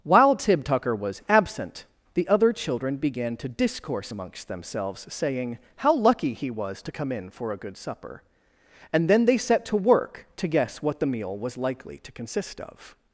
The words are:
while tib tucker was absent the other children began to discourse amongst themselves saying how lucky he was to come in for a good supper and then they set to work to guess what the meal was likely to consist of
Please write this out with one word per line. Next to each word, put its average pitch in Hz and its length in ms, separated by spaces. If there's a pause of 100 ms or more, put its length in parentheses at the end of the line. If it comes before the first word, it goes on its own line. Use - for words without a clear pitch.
while 240 320
tib 175 280
tucker 127 320
was 101 340
absent 190 560 (300)
the 175 120
other 214 260
children 135 440
began 120 400
to - 100
discourse 131 640
amongst 95 380
themselves 98 680
saying 127 440 (200)
how 294 160
lucky 220 400
he 135 160
was 104 340
to - 80
come 139 200
in 98 180
for 113 220
a 101 60
good 98 180
supper - 480 (680)
and 160 160
then 226 160
they 247 120
set - 280
to - 100
work 208 520 (100)
to 180 100
guess 147 340
what 147 200
the 151 40
meal 107 320
was 120 200
likely 131 400
to - 160
consist - 480
of - 340 (180)